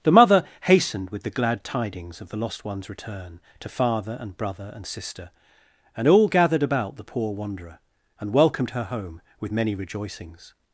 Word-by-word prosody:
The 155 - +4
mother 200 -3 +9 0.2
hastened 105 - +3
with 105 - -9
the - - -4
glad 120 -3 -2
tidings 90 -9 -7
of - - -14
the 105 - -8
lost 115 +1 -6
one's 100 -2 -8
return, 95 -4 -12 0.2
to - - -11
father 115 -2 -2
and 105 -6 -11
brother 100 0 -8
and 100 -5 -15
sister, - - -9 0.7
and 115 - -1
all 205 +6 +8
gathered 170 -5 +3
about 130 -8 -1
the - - -14
poor 110 -4 -5
wanderer 95 -5 -10 0.4
and 105 +1 -7
welcomed 145 -3 +4
her 120 -2 -5
home 95 -9 -9 0.2
with 105 -1 -7
many 110 -2 -1
rejoicings. 95 -3 -11
105 Hz, 180 wpm, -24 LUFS, 95-125 Hz, 0.7 s, mother